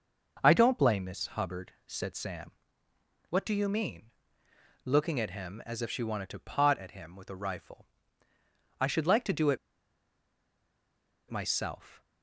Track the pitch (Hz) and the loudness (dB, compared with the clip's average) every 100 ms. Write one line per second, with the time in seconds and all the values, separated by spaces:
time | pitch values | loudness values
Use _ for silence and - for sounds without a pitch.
0 | _ _ _ - 139 170 240 247 131 101 | _ _ _ 4 6 8 6 6 4 4
1 | 92 95 - - 92 92 92 _ - - | -4 -8 -8 -4 -4 -4 -10 _ -14 -6
2 | 98 - 98 85 82 _ _ _ _ _ | -6 -6 -8 -8 -12 _ _ _ _ _
3 | _ _ _ 180 - 202 202 208 175 82 | _ _ _ -2 0 0 0 -2 -4 -8
4 | - _ _ _ _ _ _ _ - 143 | -18 _ _ _ _ _ _ _ 2 2
5 | 156 143 107 95 90 104 - 113 113 - | 2 -2 -4 -6 -8 -10 -8 -4 -4 -2
6 | 113 107 95 98 - - 143 143 92 98 | -2 -4 -6 -10 -6 2 4 2 -4 -12
7 | 82 95 90 92 98 92 - - - _ | -14 -14 -12 -6 -4 -6 -10 -20 -20 _
8 | _ _ _ _ _ _ _ _ 135 - | _ _ _ _ _ _ _ _ 0 0
9 | 151 220 - 160 151 135 _ _ _ _ | 2 2 2 2 2 2 _ _ _ _
10 | _ _ _ _ _ _ _ _ _ _ | _ _ _ _ _ _ _ _ _ _
11 | _ _ _ 107 92 - 98 - - - | _ _ _ -6 -4 -2 -4 -6 -16 -20
12 | _ _ | _ _